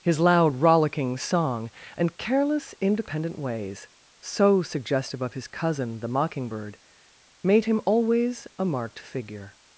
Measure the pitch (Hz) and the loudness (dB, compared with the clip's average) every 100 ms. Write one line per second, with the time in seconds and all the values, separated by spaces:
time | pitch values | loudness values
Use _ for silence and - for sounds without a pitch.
0 | 175 151 175 175 165 127 165 165 151 156 | 2 4 4 6 4 4 4 6 4 0
1 | 127 127 - 175 151 117 117 - - - | -2 -4 -2 0 0 -2 -6 -12 -16 -2
2 | 170 - - 269 285 302 - - 196 208 | -2 -2 -2 0 0 -2 -6 -4 0 0
3 | - 156 165 165 135 113 98 101 - _ | -2 -6 -6 -6 -6 -4 -6 -10 -16 _
4 | _ _ - - 202 196 165 147 120 135 | _ _ -10 2 4 4 2 -6 -2 -2
5 | - 123 127 135 - - 165 147 120 113 | -2 -6 -6 -6 -12 -4 -2 -2 -4 -4
6 | 117 127 160 147 120 110 107 - _ _ | -4 -2 -2 -4 -6 -6 -10 -14 _ _
7 | _ _ _ _ 180 220 220 220 - 220 | _ _ _ _ 2 4 4 0 2 2
8 | 226 233 240 240 - - 190 135 117 - | 2 2 0 -4 -14 -4 -2 -2 -4 -10
9 | - 135 107 104 98 _ _ | -10 -8 -8 -12 -14 _ _